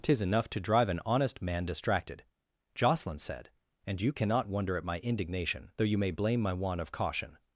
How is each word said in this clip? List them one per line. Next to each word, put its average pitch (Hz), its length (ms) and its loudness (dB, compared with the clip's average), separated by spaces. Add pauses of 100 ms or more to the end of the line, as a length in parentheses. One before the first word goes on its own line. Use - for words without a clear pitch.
"'Tis 131 180 4
enough 101 280 2
to - 100 -4
drive 107 300 4
an 87 160 0
honest 127 380 0
man 87 200 -2
distracted," 87 600 -2 (500)
Jocelyn 120 460 2
said, - 320 -4 (340)
"and 95 160 -4
you 117 100 2
cannot 113 380 2
wonder 95 260 0
at 85 100 -2
my 87 160 -2
indignation, 92 760 -2
though 113 60 2
you 107 160 4
may 98 100 2
blame 107 320 0
my 98 120 0
want 92 280 -2
of 80 100 -6
caution. 76 460 -4 (180)